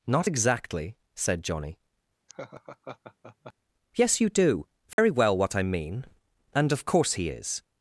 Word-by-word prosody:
"Not 140 +9 +2
exactly," 120 -2 0 0.2
said 90 -3 -1
Johnny. 80 -2 -6 2.2
"Yes, 240 0 +4
you 220 -2 +3
do; 190 -3 +2 0.2
very 220 +1 +4
well 105 - +3
what 95 +1 0
I 95 - +1
mean. 95 - -5 0.5
And 145 +1 +2
of 145 - -2
course - - +3
he - - -4
is. - - -6
120 Hz, 130 wpm, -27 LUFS, -, 2.2 s, Yes